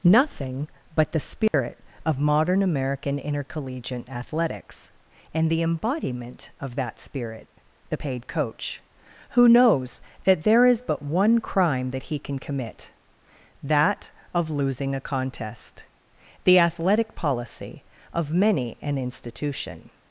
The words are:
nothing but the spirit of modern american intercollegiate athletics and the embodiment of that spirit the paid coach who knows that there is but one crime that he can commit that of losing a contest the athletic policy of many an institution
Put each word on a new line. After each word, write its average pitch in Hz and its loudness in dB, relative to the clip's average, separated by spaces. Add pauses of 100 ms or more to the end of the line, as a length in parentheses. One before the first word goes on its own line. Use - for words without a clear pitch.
nothing 151 2 (280)
but 156 2
the 156 0
spirit - -2 (240)
of 143 0
modern 156 2
american 139 -2
intercollegiate 131 -6
athletics 123 -6 (420)
and 160 0
the 165 0
embodiment 165 -4 (100)
of 127 -8
that 123 -6
spirit 113 -8 (440)
the 156 -2
paid 127 -4
coach - -6 (500)
who 240 6
knows 220 4 (240)
that 175 2
there 226 6
is 240 4
but - -4
one 196 2
crime 139 0
that 131 -6
he 151 -4
can 139 -4
commit 131 -6 (720)
that 151 2 (240)
of 165 0
losing 139 0
a 135 -2
contest 127 -6 (580)
the 180 6
athletic 180 2
policy 120 -4 (300)
of 151 -2
many 170 2
an 143 -2
institution 123 -6 (220)